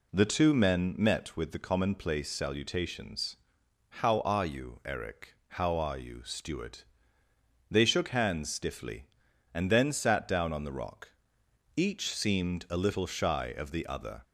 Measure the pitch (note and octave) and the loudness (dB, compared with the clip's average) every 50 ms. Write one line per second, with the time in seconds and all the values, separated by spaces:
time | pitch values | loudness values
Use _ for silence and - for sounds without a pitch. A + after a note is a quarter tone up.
0 | _ _ - F2+ G#2 G#3 - - D#3 D#3 D3+ B2+ G#2 F#2+ F#2 F2 F2+ F#2 - - | _ _ 4 4 4 4 6 6 6 6 8 6 6 6 6 4 2 0 2 4
1 | G#2 A2 F2+ - - - - D#2+ D#2+ D2+ - E2+ - - F#2+ F2+ F#2+ G2 G2 - | 4 4 4 2 0 -8 -4 -4 -4 -4 -4 -10 -2 0 0 2 2 0 -2 -2
2 | - E2+ D#2 D2+ C#2+ - - - D2+ C#2+ C#2 C#2+ C#2 - - F2+ E2+ - - - | -2 -2 -2 0 -2 -4 -6 -4 -4 -4 -4 -6 -8 -4 -4 -4 -4 -4 -6 -12
3 | - - - - - - - _ _ _ _ _ _ _ _ _ _ _ - - | -12 -10 -8 -6 -6 -6 -8 _ _ _ _ _ _ _ _ _ _ _ -8 0
4 | - A#2+ A2 - - - G#2 G#2 F#2 D#2+ C#2 C2 B1+ B1 A#1+ - _ - C2+ A#1+ | 2 2 2 2 2 0 0 0 0 -2 -4 -8 -10 -12 -14 -12 _ -6 -6 -6
5 | A1+ G#1+ - _ - - _ _ _ _ - - F2+ F2 E2+ E2 D#2 D2 C#2 C2 | -6 -10 -12 _ -20 -20 _ _ _ _ -4 -2 0 0 0 0 -2 -2 -4 -6
6 | B1 A#1+ A#1 A#1+ A#1 - - - - - D2+ B1 A#1 A#1+ - - - _ _ _ | -10 -12 -14 -14 -12 -10 -12 -10 -6 -6 -6 -6 -8 -10 -14 -18 -20 _ _ _
7 | _ _ _ _ _ _ _ _ _ _ _ _ _ _ F#2 G#2+ A2+ A2 - F3 | _ _ _ _ _ _ _ _ _ _ _ _ _ _ 4 6 6 6 4 2
8 | E3+ - - B2 A2+ G2+ F2 D#2 D2 D2 - - - D#2 - - - A#1 G#1+ G#1+ | 0 0 0 2 2 2 2 0 -2 -4 -6 -4 -4 -6 -6 -6 -10 -10 -10 -10
9 | - _ _ _ _ _ _ _ _ _ - E2 F#2 F2+ A2 A#2 C3 D3 C#3 - | -14 _ _ _ _ _ _ _ _ _ -4 -2 2 4 4 4 4 2 -2 0
10 | - A#2+ G#2+ E2+ - - F#2+ F2+ E2+ E2 D#2 D2 D2 D2 C2+ C2 A1+ - - _ | 2 2 2 2 0 0 0 0 0 0 -2 -4 -4 -6 -6 -6 -6 -8 -10 _
11 | - _ _ _ _ _ _ _ _ _ _ _ _ _ _ D3 F3 G3+ F#3+ - | -20 _ _ _ _ _ _ _ _ _ _ _ _ _ _ 0 0 0 -2 -4
12 | - - - - - A2 G2 F#2 F2 F2+ F2+ E2+ - _ F2 F2 F#2 G2+ - F#2+ | -8 -6 -6 -2 0 2 2 2 2 0 -2 -4 -4 _ -2 2 2 2 2 0
13 | F#2 - - - G2 F2 D#2 C#2 B1 A#1+ A#1 A#1 D2+ C#2 D#2 E2 - - C2+ B1+ | -4 -4 -2 -2 0 0 0 0 -2 -6 -6 -8 -8 -4 -4 -6 -4 -4 -8 -8
14 | G#1+ G#1+ G#1+ A1 - _ | -8 -10 -12 -12 -16 _